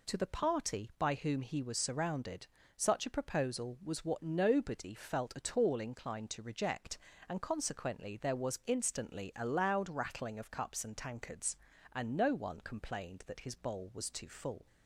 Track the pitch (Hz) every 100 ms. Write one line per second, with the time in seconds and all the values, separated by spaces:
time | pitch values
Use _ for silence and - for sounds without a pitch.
0 | - 190 185 - 302 330 - 101 110 -
1 | 151 143 151 139 123 151 120 117 - 131
2 | 170 147 120 90 - _ - - - -
3 | - - - 165 131 123 120 123 175 160
4 | 165 - 160 165 196 277 - 117 90 110
5 | - 147 123 - - 247 214 123 110 127
6 | 123 110 110 - 113 110 202 - - -
7 | - - - 180 - 320 - - 135 107
8 | 104 104 139 127 127 - - 247 - -
9 | 113 98 98 - 120 156 190 196 185 147
10 | 120 - 120 110 110 - - - 110 107
11 | 135 120 - - - - - - - 127
12 | 117 143 262 220 98 80 - 110 - 107
13 | 90 92 - - 131 117 127 101 92 113
14 | - - 80 - 143 104 - _